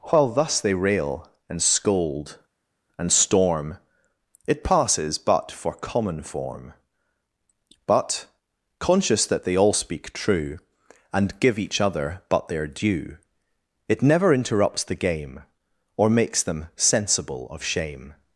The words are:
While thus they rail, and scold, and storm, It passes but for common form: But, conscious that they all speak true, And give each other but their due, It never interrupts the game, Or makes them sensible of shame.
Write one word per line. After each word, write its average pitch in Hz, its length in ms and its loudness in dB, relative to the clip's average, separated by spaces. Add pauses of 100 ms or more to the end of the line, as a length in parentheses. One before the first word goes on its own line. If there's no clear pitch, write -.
While 147 260 2
thus 139 300 0
they 101 140 0
rail, 90 560 -2 (180)
and 85 140 -6
scold, 80 760 0 (580)
and 85 140 -2
storm, 85 680 2 (680)
It 113 180 -2
passes 107 540 0
but - 340 0
for - 220 -6
common 92 480 -4
form: 65 520 -10 (1120)
But, - 400 0 (520)
conscious 180 480 2
that - 180 -2
they 90 120 0
all 101 160 6
speak - 440 -6
true, 78 440 -2 (560)
And - 240 0
give 120 220 2
each - 200 -4
other 85 480 -2
but - 200 0
their 78 180 -4
due, 73 520 -4 (680)
It 110 140 2
never 160 320 4
interrupts 117 500 0
the 92 120 -6
game, 73 480 -4 (520)
Or 107 140 4
makes 113 320 2
them 80 340 -6
sensible 78 760 -2
of 80 100 -12
shame. 73 540 -8 (200)